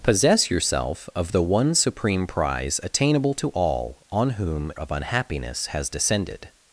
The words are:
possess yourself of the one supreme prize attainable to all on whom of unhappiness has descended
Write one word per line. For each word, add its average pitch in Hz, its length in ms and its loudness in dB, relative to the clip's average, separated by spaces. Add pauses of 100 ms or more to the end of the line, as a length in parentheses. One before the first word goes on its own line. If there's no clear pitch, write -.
possess 135 460 4
yourself 71 640 -2
of 85 160 -2
the 90 120 4
one 113 320 2
supreme 101 500 2
prize 69 560 -2
attainable 139 540 2
to - 140 -4
all 65 520 -2 (100)
on 117 200 2
whom 80 460 -2
of 78 140 -6
unhappiness 73 760 -4
has 76 200 -4
descended - 640 -4 (220)